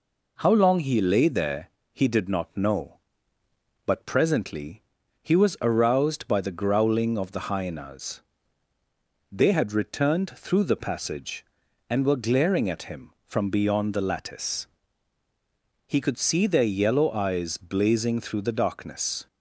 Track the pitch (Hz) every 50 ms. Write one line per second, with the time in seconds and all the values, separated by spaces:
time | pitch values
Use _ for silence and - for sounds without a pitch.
0 | _ _ _ _ _ _ _ - - 170 220 214 196 185 185 180 147 135 127 110
1 | 95 90 98 110 143 165 131 98 80 73 69 73 82 _ _ _ _ _ _ -
2 | 139 123 110 110 92 92 98 87 85 _ _ 98 95 107 104 87 69 71 - _
3 | _ _ _ _ _ _ _ _ _ _ _ _ _ _ _ _ _ - 95 -
4 | _ - - 127 156 165 156 120 95 - - 78 73 76 98 - _ _ _ _
5 | _ _ _ _ _ - 160 180 202 196 - - - 120 113 113 117 117 123 135
6 | 143 156 151 - - - 107 101 90 98 87 80 101 101 101 107 110 113 110 113
7 | 113 113 113 104 98 92 - 95 - - 101 95 95 90 82 76 69 69 67 65
8 | - - - - _ _ _ _ _ _ _ _ _ _ _ _ _ _ _ _
9 | _ _ _ _ _ _ 101 98 127 185 196 165 123 104 104 107 101 _ - -
10 | 143 143 156 180 196 180 - - - - 175 202 196 135 - - - - 85 78
11 | - - 80 73 67 - - - _ _ _ _ _ _ _ _ _ _ 120 131
12 | 135 135 143 127 104 113 123 131 151 185 196 160 117 95 85 - - - 85 69
13 | 64 - _ _ _ _ - 107 101 98 92 104 104 101 104 104 104 107 98 104
14 | 95 95 87 - _ - - - - - - - - _ _ _ _ _ _ _
15 | _ _ _ _ _ _ _ _ _ _ _ _ _ _ _ _ _ _ - 143
16 | - 131 123 - - - - 165 202 208 170 147 120 110 95 95 101 107 123 143
17 | 156 - - 107 98 98 92 90 87 82 - - 92 - 98 98 101 107 117 110
18 | 113 120 117 117 - - - 104 98 117 110 117 110 90 - - - 78 - -
19 | - - - - - _ _ _